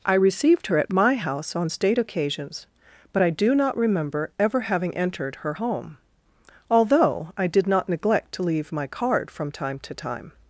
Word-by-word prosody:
I 190 - +4
received 195 - +4
her 175 -6 +2
at 150 - 0
my 195 +8 +5
house 150 - -5
on 170 -1 -1
State 195 +7 +1
occasions, 150 -8 -3 0.5
but 195 - +2
I 180 -2 +5
do 210 - +2
not 275 -2 +2
remember 160 -10 -1
ever 220 +5 +2
having 180 -5 -2
entered 175 -7 -3
her 150 -1 -5
home, 230 +9 -5 0.7
although 230 - +4
I 185 -2 +1
did 195 +2 +2
not 190 -1 +2
neglect 200 +5 0
to 185 - -4
leave 160 -2 -2
my 145 -3 -4
card 245 - -1
from 150 -2 -6
time 135 -2 -6
to - - -11
time. - - -9
185 Hz, 185 wpm, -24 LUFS, 155-220 Hz, 0.7 s, my